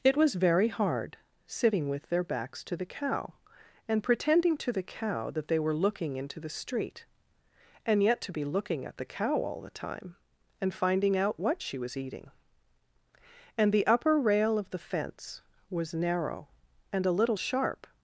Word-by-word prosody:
It 265 +2 +6
was 310 -2 +6
very 180 +3 +5
hard, 230 - -1 0.3
sitting 205 - +2
with 140 +1 -4
their 175 +1 +2
backs 125 -6 -5
to 175 - -5
the 185 - -5
cow, 280 +6 -3 0.5
and 220 -1 +1
pretending 310 - +4
to 250 - -2
the 195 -5 -2
cow 200 - -4
that 155 -1 -4
they 160 -1 +2
were 155 0 +1
looking 170 -5 0
into 140 +4 -6
the 155 -1 -8
street, 255 - -5 0.8
and 215 -2 +4
yet 230 +4 +5
to - - -5
be 155 -4 -3
looking 190 +9 -2
at - - -10
the - - -5
cow - - 0
all - - -5
the - - -12
time, 180 -2 -9 0.4
and 190 -1 0
finding 190 +2 +3
out 195 +2 +1
what 320 +4 0
she 135 - -4
was 125 0 -5
eating; 135 -1 -8 1.2
and 215 -2 +5
the 210 -1 +4
upper 300 +7 +5
rail 215 -2 +4
of 205 -3 -4
the 185 - -4
fence - - -6 0.3
was 170 -2 -3
narrow 175 -1 -2 0.4
and 190 -1 0
a 180 -1 +3
little 225 +2 +3
sharp. 260 +7 -1
190 Hz, 180 wpm, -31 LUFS, 165-225 Hz, 1.2 s, It